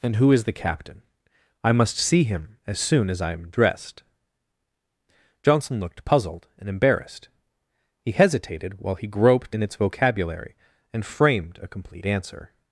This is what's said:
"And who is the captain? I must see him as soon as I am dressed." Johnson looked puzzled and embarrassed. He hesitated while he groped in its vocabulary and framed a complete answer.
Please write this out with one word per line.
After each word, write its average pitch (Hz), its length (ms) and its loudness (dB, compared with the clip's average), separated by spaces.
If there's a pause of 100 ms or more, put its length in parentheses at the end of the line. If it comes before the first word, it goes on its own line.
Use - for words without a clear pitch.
"And 117 140 -4
who 131 160 4
is 120 140 4
the 110 80 -2
captain? - 500 -8 (600)
I 117 80 4
must 117 260 2
see 170 260 2
him 92 420 -4
as 101 140 -6
soon 117 300 2
as 92 120 -4
I 85 120 -2
am 85 160 -12
dressed." - 540 -2 (1400)
Johnson 147 360 2
looked - 260 -8
puzzled 92 440 0 (100)
and 101 120 -10
embarrassed. 104 580 0 (760)
He 113 80 -4
hesitated 101 680 0
while 95 160 -4
he 104 120 -10
groped 110 480 2
in 107 100 -2
its 104 120 -6
vocabulary 98 800 -2 (380)
and 110 120 -6
framed 107 560 0
a 98 60 -12
complete - 380 -14
answer. - 460 -4 (200)